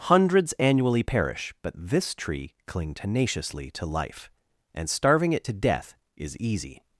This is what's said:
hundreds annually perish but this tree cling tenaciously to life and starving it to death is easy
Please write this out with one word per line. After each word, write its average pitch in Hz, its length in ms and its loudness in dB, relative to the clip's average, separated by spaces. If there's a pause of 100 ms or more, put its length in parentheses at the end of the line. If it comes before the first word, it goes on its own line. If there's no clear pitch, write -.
hundreds 185 480 6
annually 127 500 4
perish 90 600 -2
but - 160 -6
this 104 380 -2
tree 71 400 -8 (140)
cling 78 260 -6
tenaciously 98 720 -4
to - 160 -8
life 78 460 -6 (420)
and - 160 -6
starving 156 440 2
it 135 120 -2
to 120 120 -6
death 98 420 -2 (220)
is 71 180 -8
easy 87 480 -4 (160)